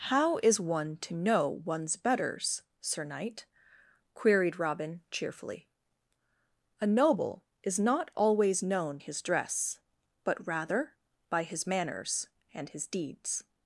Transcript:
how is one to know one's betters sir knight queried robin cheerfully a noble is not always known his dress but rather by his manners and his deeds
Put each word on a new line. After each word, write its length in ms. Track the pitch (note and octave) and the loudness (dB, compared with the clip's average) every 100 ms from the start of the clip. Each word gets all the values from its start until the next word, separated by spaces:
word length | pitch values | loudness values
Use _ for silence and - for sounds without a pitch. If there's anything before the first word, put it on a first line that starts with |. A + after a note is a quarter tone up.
how 340 | - C4 D#4+ E4 | 2 2 4 4
is 180 | A3+ A3 | 4 4
one 380 | E3 D#3+ D3+ D#3 | 0 -2 -2 -8
to 160 | - | -8
know 340 | E3+ F#3 G#3+ C#3+ | -2 2 4 2
one's 480 | - E3+ D#3+ D#3+ | -2 -4 -4 -4
betters 680 | - A#3 B3+ D3 - - - _ _ | -2 0 0 -2 -4 -4 -4 _ _
sir 220 | - - | -6 -4
knight 420 | D3 C#3 G#3+ - - _ _ - _ _ _ | -6 -8 -8 -10 -20 _ _ -20 _ _ _
queried 420 | - A3+ G3+ F3 F3 | 2 6 6 4 0
robin 460 | D#3+ D3+ D#3 E3+ _ | -2 -2 -4 -8 _
cheerfully 580 | - - - - F#2+ _ _ _ _ _ _ _ _ _ _ _ _ | -6 -6 -6 -10 -10 _ _ _ _ _ _ _ _ _ _ _ _
a 60 | G#3 | 2
noble 560 | G#3+ D#4 F#3+ - - _ _ | 6 6 4 -2 -6 _ _
is 180 | G3 F#3+ | -4 0
not 300 | G#3 D4 E4 | 2 2 -2
always 480 | - G#3+ G#3+ G3+ F#3 | 2 4 6 4 2
known 340 | F#3 F#3+ D#3 C#3+ | 0 0 -2 -6
his 260 | - D3 | -10 -8
dress 560 | - E3 - - - - _ _ _ _ | 0 0 0 -4 -6 -8 _ _ _ _
but 200 | - - | -4 -4
rather 520 | F3+ D#3+ E3 G3+ D4+ _ _ _ _ | -4 -6 -2 -2 -2 _ _ _ _
by 160 | E3+ | -4
his 220 | E3 E3 - | -2 -6 -2
manners 600 | F#3+ D#3+ F#2 - - - _ _ | -2 -2 -6 -6 -6 -8 _ _
and 160 | D#3+ D3 | -12 -10
his 180 | D3+ - | -10 -6
deeds 580 | F#3+ C#3 - - - - _ | -4 -6 -8 -8 -8 -10 _